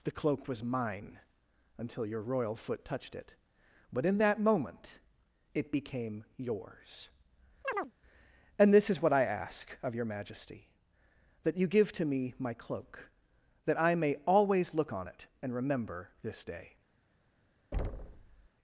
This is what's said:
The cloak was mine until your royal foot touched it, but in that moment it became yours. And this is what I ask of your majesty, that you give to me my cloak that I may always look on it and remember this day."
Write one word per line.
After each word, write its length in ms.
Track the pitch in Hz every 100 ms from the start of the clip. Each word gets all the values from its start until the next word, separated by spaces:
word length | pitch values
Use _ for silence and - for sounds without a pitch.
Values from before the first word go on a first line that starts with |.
The 80 | -
cloak 360 | - 156 139 -
was 160 | 117
mine 560 | 120 127 117 98 - - _ _ _ _ _ -
until 280 | 120 -
your 160 | 107 110
royal 340 | 107 131 110
foot 280 | 107 - 117
touched 300 | - 135 -
it, 220 | - - - _ _ _ _ _
but 120 | 120
in 120 | 165 202
that 220 | 214 208
moment 600 | 214 208 101 - - - _ _ _ _ _
it 180 | 151 147
became 540 | 143 139 131 113 107 - -
yours. 720 | 120 104 - - - - - _ _ _ - _ 539 427 277 _ _ - - _ _ -
And 160 | 208
this 160 | 202 208
is 120 | 160
what 120 | 156
I 100 | 139
ask 540 | 117 101 85 - - -
of 120 | 135 117
your 100 | 117
majesty, 640 | 104 104 110 - 95 _ _ _ _ _ _ _ _
that 140 | 160 156
you 100 | 180
give 240 | 208 208
to 120 | - 156
me 280 | 135 127 -
my 140 | 131
cloak 560 | 117 - 113 - - - _ _ _ _ _ -
that 140 | 151
I 140 | 165
may 220 | 175 151 139 -
always 480 | 196 202 196 175
look 180 | 156 147
on 160 | 101 90
it 200 | - - _
and 120 | 131
remember 560 | 123 135 135 104 87 90 _
this 240 | 113 - -
day." 300 | 85 - _ _ _ _ _ _ _ _ _ _ - - - - - - - _ _